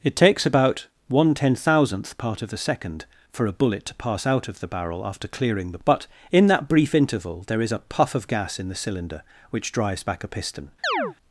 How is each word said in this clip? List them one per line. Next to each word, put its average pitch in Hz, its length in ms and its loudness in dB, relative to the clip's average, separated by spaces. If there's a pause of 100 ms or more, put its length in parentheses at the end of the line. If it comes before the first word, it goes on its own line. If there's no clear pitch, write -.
It 147 120 0
takes 190 320 6
about 131 400 2 (220)
one 151 260 4
ten 135 180 2
thousandth 120 640 0
part 113 240 -6
of 110 100 -8
a 110 60 -8
second 82 480 -6 (240)
for - 160 -2
a 104 60 0
bullet 104 340 0
to - 100 -12
pass 107 300 -6
out 131 220 0
of 98 120 -12
the - 80 -8
barrel 87 380 -6
after 98 220 -8
clearing 101 460 -4
the 85 120 -14
but 147 220 2 (240)
in 196 160 8
that 165 200 2
brief 156 280 4
interval 92 500 0
there 113 160 0
is 110 100 0
a 110 120 -4
puff - 320 0
of 117 100 -2
gas 104 320 -4
in 92 100 -8
the 92 80 -8
cylinder 87 460 -6 (300)
which - 200 -6
drives 101 300 -2
back - 220 -6
a 95 40 -10
piston. - 440 -10 (580)